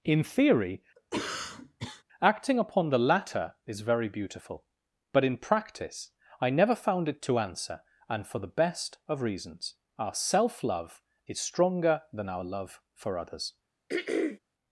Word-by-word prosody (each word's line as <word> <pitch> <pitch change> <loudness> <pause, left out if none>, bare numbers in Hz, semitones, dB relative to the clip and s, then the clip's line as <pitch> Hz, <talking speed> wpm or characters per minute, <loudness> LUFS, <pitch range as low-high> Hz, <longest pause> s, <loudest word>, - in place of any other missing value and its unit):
In 155 -1 +4
theory, 270 - +4 1.4
acting 270 -4 +5
upon 190 -6 +2
the 130 - +5
latter 120 +2 +2
is 110 -2 -7
very 115 0 +2
beautiful; 100 -1 -9 0.4
but 135 -1 +6
in 130 -1 +3
practice, 215 - -2 0.3
I 125 - +3
never 205 - +6
found 180 -7 0
it 150 0 -3
to 125 -3 +2
answer, 95 -5 -5 0.2
and - - -4
for - - -5
the - - -11
best 170 +2 +1
of 150 -4 -2
reasons, 105 -7 -5 0.2
our - - -3
self - - +3
love 85 -1 -4 0.2
is - - -5
stronger 175 -3 +3
than 105 -2 -6
our 90 0 -5
love 95 +1 -8
for - - -5
others. - - -6
135 Hz, 140 wpm, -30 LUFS, 105-175 Hz, 1.4 s, but